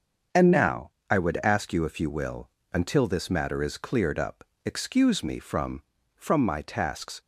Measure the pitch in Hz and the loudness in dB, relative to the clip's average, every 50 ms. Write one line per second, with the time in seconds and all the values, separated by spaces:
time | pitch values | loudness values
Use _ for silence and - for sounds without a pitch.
0 | _ _ _ _ _ _ _ 180 180 180 175 147 113 78 62 60 - - _ _ | _ _ _ _ _ _ _ 6 8 8 8 6 4 2 0 -4 -10 -16 _ _
1 | _ _ 107 98 85 85 78 - - 107 104 104 - - - 85 80 73 - - | _ _ 0 2 2 0 -2 2 2 2 2 2 -2 -2 -2 -2 -2 -2 -2 -4
2 | 85 73 73 78 67 64 62 60 60 _ _ _ _ _ - 90 87 - - 151 | -4 -4 -2 -4 -6 -6 -6 -10 -14 _ _ _ _ _ -2 -2 -2 2 2 2
3 | 123 92 90 82 - - 95 82 69 69 69 69 73 73 - - - - - 120 | 2 2 -2 -4 -2 -2 -2 -2 -2 -2 -2 -4 -4 -4 -6 -8 -8 -4 0 0
4 | 92 78 71 - 73 - - _ - _ _ _ _ 107 - - - - - 254 | 0 0 0 -2 -4 -6 -8 _ -20 _ _ _ _ -8 -8 -8 -10 -2 0 2
5 | 269 262 208 - - 69 64 60 - - - 85 69 64 65 69 _ _ _ _ | 2 2 2 0 -4 -6 -8 -8 -8 -4 -4 -4 -4 -4 -8 -10 _ _ _ _
6 | _ _ _ _ - - 185 151 127 92 73 78 76 - - - 90 73 62 - | _ _ _ _ -4 0 0 2 2 0 0 -4 -8 -6 -4 -2 -2 -2 -4 -8
7 | - - - - _ | -14 -16 -16 -16 _